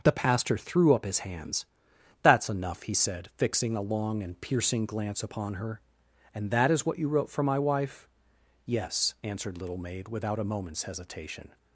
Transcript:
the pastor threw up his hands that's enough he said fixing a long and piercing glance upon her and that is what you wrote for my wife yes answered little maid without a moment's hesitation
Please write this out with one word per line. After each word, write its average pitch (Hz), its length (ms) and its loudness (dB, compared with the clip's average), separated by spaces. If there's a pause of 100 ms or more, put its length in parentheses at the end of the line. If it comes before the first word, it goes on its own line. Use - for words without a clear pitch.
the 147 80 8
pastor 123 460 2
threw 170 360 6
up 117 120 4
his 98 140 -2
hands 87 460 -6 (580)
that's 135 260 6
enough 92 340 -4
he 110 100 -6
said 87 440 -2
fixing 117 380 0
a 104 60 -2
long 107 420 -2
and 87 160 -8
piercing 117 460 0
glance 104 380 -4
upon 104 320 -6
her 110 260 -8 (520)
and 101 180 -4
that 123 200 6
is 160 140 2
what 160 140 -2
you 156 80 0
wrote 147 220 2
for - 140 0
my 139 160 2
wife 143 480 -2 (580)
yes - 580 -2
answered 101 340 -6
little 90 200 -6
maid 90 300 -8
without 107 320 -2
a 107 40 -2
moment's 98 400 -4
hesitation - 680 -10 (240)